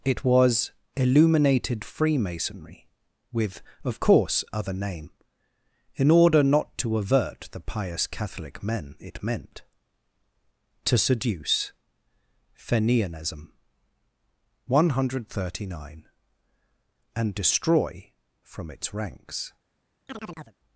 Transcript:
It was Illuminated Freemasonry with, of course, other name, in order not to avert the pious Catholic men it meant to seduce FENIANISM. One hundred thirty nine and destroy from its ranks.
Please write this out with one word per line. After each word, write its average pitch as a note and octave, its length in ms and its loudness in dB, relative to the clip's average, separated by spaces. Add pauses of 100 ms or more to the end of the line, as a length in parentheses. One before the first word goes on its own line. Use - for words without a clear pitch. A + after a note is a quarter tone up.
It C3 220 0
was B2+ 460 4 (260)
Illuminated C3+ 880 4
Freemasonry F#2 1000 -4 (440)
with, A2+ 300 -2 (220)
of A2+ 160 -4
course, C3+ 520 4
other G2 220 -4
name, F#2 380 -6 (800)
in C3+ 160 4
order E3 320 6
not C#3+ 380 2
to A2 180 0
avert G2+ 540 0
the F#2 80 -10
pious F#2 480 -4
Catholic - 560 -8
men G2 360 -4
it - 220 -14
meant G#2 400 -6 (1200)
to B2 120 2
seduce A2 760 -2 (840)
FENIANISM. F2+ 920 -2 (1120)
One D3+ 240 4
hundred C3 380 -2
thirty F#2+ 480 -6
nine D#2 320 -14 (1080)
and A2+ 200 -2
destroy - 760 0 (280)
from E2 300 -12
its - 240 -10
ranks. - 580 -10 (1200)